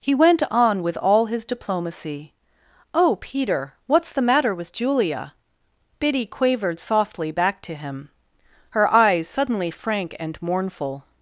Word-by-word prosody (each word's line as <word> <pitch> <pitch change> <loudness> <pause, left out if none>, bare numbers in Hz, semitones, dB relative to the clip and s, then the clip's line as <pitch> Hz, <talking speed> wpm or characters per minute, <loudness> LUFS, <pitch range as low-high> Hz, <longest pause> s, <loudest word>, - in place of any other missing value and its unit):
he 275 0 +2
went 330 +3 +6
on 225 -4 +3
with 170 0 -3
all 215 +4 +4
his 225 0 -4
diplomacy. 170 -10 -6 0.6
"Oh 340 +1 +3
Peter, 185 - -3
what's 330 +4 +2
the 270 - -1
matter 245 -2 +3
with 175 -1 -10
Julia?" 255 +2 -1 0.7
Biddy 290 -4 +1
quavered 220 -7 -1
softly 210 -8 -1
back 185 +4 0
to 165 - -9
him, 140 -1 -10 0.6
her 210 -1 +3
eyes 205 -8 +5
suddenly 215 -7 -2
frank 200 -3 -4
and 160 -1 -7
mournful. 170 -6 -4
205 Hz, 140 wpm, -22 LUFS, 170-250 Hz, 0.7 s, went